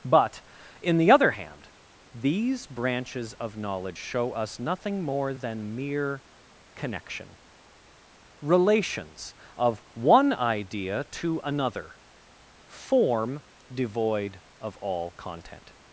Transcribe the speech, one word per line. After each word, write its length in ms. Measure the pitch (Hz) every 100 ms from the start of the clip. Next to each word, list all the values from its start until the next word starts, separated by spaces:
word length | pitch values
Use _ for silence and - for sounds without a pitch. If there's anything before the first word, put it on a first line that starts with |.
But, 380 | 131 151 113 - - - - -
in 160 | 175 165
the 140 | 165
other 200 | 262 220
hand, 420 | 110 78 76 - - - - -
these 520 | 120 131 185 240 262 -
branches 680 | 123 127 123 123 127 113
of 220 | - 117 107
knowledge 420 | 104 95 92 85
show 360 | - 127 120
us 280 | 113 110 -
nothing 440 | 127 185 208 202
more 300 | 156 139 135
than 440 | 131 123 110 104 113
mere 480 | 139 143 143 139 - - - - -
connection, 640 | - 135 95 - - 98 92 - - - - - - - - - -
relations 920 | 147 180 185 220 - - 78 78 - - - -
of 260 | 120 110 -
one 380 | 117 123 240 285
idea 680 | 233 120 107 95 104 92 107
to 360 | 143 - 170 160
another, 560 | 143 143 131 104 78 - - - - - - - -
form 760 | - - 269 170 117 113 147 - - -
devoid 680 | 127 120 113 110 107 101 95 - -
of 160 | 113 -
all 340 | 104 90 85
content. 640 | - - 85 - 80 - - -